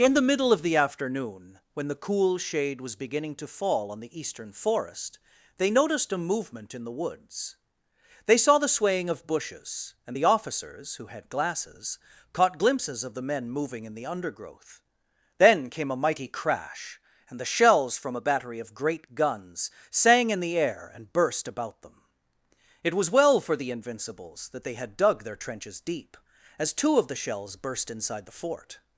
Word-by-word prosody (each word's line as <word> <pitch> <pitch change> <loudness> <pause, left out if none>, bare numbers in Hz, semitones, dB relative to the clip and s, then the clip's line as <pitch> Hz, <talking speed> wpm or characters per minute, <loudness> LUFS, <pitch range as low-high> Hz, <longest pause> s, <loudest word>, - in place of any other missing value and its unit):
In 260 +2 +7
the 285 -3 +5
middle 270 -3 +4
of 215 - +5
the 170 -2 +1
afternoon, 130 -10 -1 0.2
when 145 -1 -5
the 145 - -6
cool 195 -3 +1
shade 140 -6 -3
was 130 -4 -7
beginning 150 +4 -6
to 150 - -10
fall 145 - -2
on 105 - -11
the 120 +8 -14
eastern 115 -7 -8
forest, 215 - -3 0.4
they 190 +1 +2
noticed 285 +3 +3
a 195 - -1
movement 175 - -4
in 120 -2 -11
the 115 - -8
woods. - - -7 0.7
They 220 - +8
saw 285 +5 +8
the 290 0 0
swaying 190 -8 +3
of 155 - -6
bushes 155 -1 -5
and 125 +2 -8
the 135 - -5
officers, 480 - +1
who - - -13
had - - -16
glasses, - - -3 0.3
caught 185 0 +3
glimpses 150 - +2
of 130 - -11
the 130 - -7
men 135 -3 -4
moving 130 -4 -6
in 110 -1 -13
the 115 +3 -11
undergrowth. 175 -2 -10 0.6
Then 125 - +8
came 145 +1 -5
a 130 - -3
mighty 135 -2 -1
crash - - -4 0.3
and 125 - -13
the 125 - -3
shells 145 - +6
from 130 -3 -7
a 120 - -8
battery 125 -5 -1
of 110 -1 -14
great 155 -3 -4
guns 100 - -1 0.2
sang 235 -1 +7
in 205 - 0
the 170 -1 -3
air 160 - -1
and 110 -5 -19
burst - - +1
about - - -9
them. - - -24 0.8
It 170 +1 +1
was 195 -4 +2
well 280 +1 +7
for 155 -2 -1
the 130 -3 -6
Invincibles 115 -2 -9
that - - -12
they 120 - -7
had 115 -5 -10
dug - - +3
their - - -9
trenches - - -10
deep, - - -8 0.4
as 155 0 +1
two 300 - +3
of - - +2
the 140 - -6
shells 100 -3 -6
burst 130 +4 -4
inside 105 -3 -4
the - - -16
fort. - - -9
145 Hz, 185 wpm, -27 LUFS, 120-190 Hz, 0.8 s, They